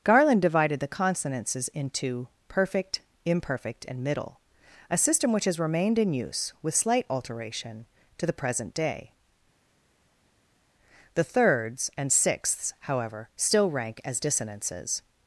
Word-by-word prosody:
Garland 250 Hz, +1 st, +7 dB
divided 155 Hz, -5 st, +3 dB
the 140 Hz, -, -4 dB
consonances 140 Hz, -, -1 dB
into 130 Hz, -3 st, -4 dB, 0.2 s
perfect, 190 Hz, 0 st, -1 dB, 0.2 s
imperfect 135 Hz, -10 st, -3 dB
and 130 Hz, -1 st, -8 dB
middle 145 Hz, +2 st, -4 dB, 0.5 s
a -, -, 0 dB
system 310 Hz, -4 st, +5 dB
which 210 Hz, -2 st, +1 dB
has 185 Hz, -3 st, +1 dB
remained 170 Hz, +7 st, +1 dB
in 215 Hz, -5 st, +3 dB
use, 125 Hz, -6 st, -3 dB
with 160 Hz, 0 st, -3 dB
slight 240 Hz, +2 st, +4 dB
alteration, 115 Hz, -3 st, -7 dB, 0.3 s
to -, -, -3 dB
the 170 Hz, -, 0 dB
present 125 Hz, -5 st, -3 dB
day. 160 Hz, -3 st, -4 dB, 2.0 s
The 165 Hz, -, +2 dB
thirds 130 Hz, -, +2 dB
and 140 Hz, -2 st, -3 dB
sixths, -, -, +4 dB
however, 115 Hz, -5 st, -5 dB
still 205 Hz, -3 st, +5 dB
rank 115 Hz, -6 st, -5 dB
as 130 Hz, -3 st, -2 dB
dissonances. 110 Hz, -7 st, -2 dB
145 Hz, 125 wpm, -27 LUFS, 125-190 Hz, 2.0 s, Garland